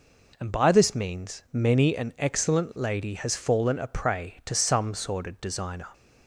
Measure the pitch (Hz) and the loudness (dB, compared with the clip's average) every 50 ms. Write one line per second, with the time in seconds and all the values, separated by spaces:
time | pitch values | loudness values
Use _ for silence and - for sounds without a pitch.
0 | _ _ _ _ _ _ - _ 120 110 101 113 123 160 180 214 202 - - 120 | _ _ _ _ _ _ -14 _ -8 -4 0 4 6 8 8 8 6 6 2 -2
1 | 104 92 87 92 92 92 - - _ _ - 117 117 117 123 131 135 156 - - | -4 -4 -4 -8 -10 -12 -14 -18 _ _ -2 2 4 4 6 6 4 4 2 -2
2 | 123 117 - - 143 139 - - - - 156 165 170 - - - 127 110 104 101 | -6 -8 -6 -4 -4 -2 -2 -2 0 2 2 0 0 -2 -6 -6 -4 -2 -2 -4
3 | 101 104 98 - - 123 - - - - 120 113 117 123 131 151 - - - - | -4 -6 -8 -6 -6 -6 -6 -4 0 2 2 2 2 0 0 -2 -6 -6 -6 -2
4 | - 123 101 92 87 87 - - _ - 120 - - - 131 113 107 107 104 - | -2 -2 -2 -2 -8 -12 -16 -16 _ -6 -4 -2 0 2 2 2 0 -2 -6 -6
5 | - - 101 92 87 90 92 _ - 95 - - 95 90 90 87 - - - _ | -6 -6 -6 -6 -6 -8 -12 _ -10 -8 -6 -6 -8 -8 -8 -10 -14 -16 -20 _
6 | _ _ _ _ _ | _ _ _ _ _